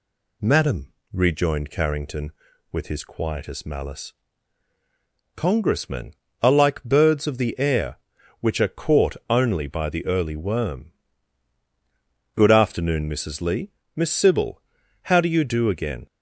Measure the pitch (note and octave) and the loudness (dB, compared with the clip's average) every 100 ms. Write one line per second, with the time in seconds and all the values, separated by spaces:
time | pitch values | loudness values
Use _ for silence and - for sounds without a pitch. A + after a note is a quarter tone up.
0 | _ _ _ _ G#2 D3+ D3 F2 C#2 _ | _ _ _ _ 2 2 2 -2 -8 _
1 | _ F#2 F2+ D#2+ E2+ D2+ D2 - D#2 D2 | _ 0 0 2 0 0 -4 -4 -2 -2
2 | D2 D#2 D2 _ _ _ _ D#2+ - D#2 | -6 -8 -8 _ _ _ _ -8 -6 -8
3 | - - E2 D2+ C#2 C#2+ D#2 C#2+ C#2 C#2+ | -8 -6 -6 -4 -8 -10 -8 -8 -8 -10
4 | - _ _ _ _ _ _ _ _ _ | -16 _ _ _ _ _ _ _ _ _
5 | _ _ _ - E3+ A3+ F#3+ E2+ - B1 | _ _ _ -4 -2 0 0 -2 -4 -8
6 | A1+ - _ _ A#2+ C#3+ C#3+ - A#2 C#3 | -8 -16 _ _ 2 4 4 0 0 4
7 | D#3 D3 - B2+ A#2+ - C#3+ B2+ C2 - | 4 2 -4 -2 -4 -2 0 0 -2 -8
8 | _ _ _ _ A2+ - G#2 - - D3+ | _ _ _ _ -2 0 -2 -2 2 4
9 | D#2 - _ A#2+ B2+ F2 D2 E2 D#2 E2+ | 4 -2 _ 0 2 -2 -4 -4 -4 -4
10 | - F#2 E2 D#2 F2+ A#2 G#2+ C2 D#2+ _ | -2 -2 -2 -6 -4 -4 -4 -6 -14 _
11 | _ _ _ _ _ _ _ _ _ _ | _ _ _ _ _ _ _ _ _ _
12 | _ _ _ - G#2 A2 G#2 - E2+ D#2+ | _ _ _ 2 6 6 4 0 -2 0
13 | D2+ D2+ D#2 D2 E2+ G2+ G3 _ _ - | -2 -4 -6 -6 -4 -4 -6 _ _ -4
14 | E3 - G3 C#3 A#1+ - _ _ _ _ | -2 4 4 4 -4 -8 _ _ _ _
15 | - F3+ E3+ D#3+ C3+ A#2 A2+ F2 D2+ B1 | 0 2 2 0 0 0 0 0 -4 -8
16 | - _ | -12 _